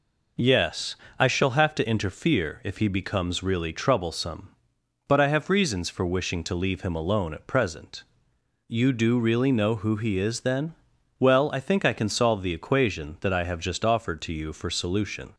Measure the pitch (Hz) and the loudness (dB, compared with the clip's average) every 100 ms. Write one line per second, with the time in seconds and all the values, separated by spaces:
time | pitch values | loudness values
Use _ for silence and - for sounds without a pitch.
0 | _ _ _ - 120 123 82 - - - | _ _ _ 0 4 4 2 -4 -10 -10
1 | - - 131 - 143 127 156 - 113 107 | -18 0 2 4 2 4 2 2 0 0
2 | 98 - - 123 76 - 101 - 107 95 | -2 0 2 2 0 -4 -10 -2 0 0
3 | - 101 90 90 92 92 82 78 - 120 | -2 -2 0 -2 -2 0 -2 -2 0 0
4 | 85 - 87 78 - _ _ _ _ _ | 0 -6 -8 -8 -14 _ _ _ _ _
5 | - 139 143 151 147 202 175 95 85 - | 0 2 4 0 2 0 2 -2 -4 -4
6 | 92 92 - 87 80 90 95 90 95 82 | -2 0 -2 -6 -4 -2 -2 -2 -4 -4
7 | 80 107 85 76 - 131 101 78 - - | 0 0 -2 -8 -2 0 0 -6 -16 -18
8 | - _ _ _ _ _ _ 117 127 120 | -20 _ _ _ _ _ _ 0 2 2
9 | 113 123 113 117 135 120 104 113 107 107 | 2 2 2 2 2 2 2 0 -2 -2
10 | 113 95 104 120 127 131 160 - _ _ | 0 0 -2 -2 -2 -2 -4 -10 _ _
11 | _ _ 131 131 147 135 - 196 147 117 | _ _ 4 6 2 -2 0 2 2 0
12 | 107 - 117 104 92 82 - 135 120 82 | -2 2 2 2 -2 -6 0 2 2 -2
13 | 73 87 98 90 87 85 90 85 110 117 | -10 -4 -2 0 -2 -4 -6 -2 0 0
14 | - 80 - 80 78 78 90 - 87 98 | 0 -8 -6 -6 -8 -6 -6 -4 -2 -2
15 | 101 - 65 | -2 -8 -14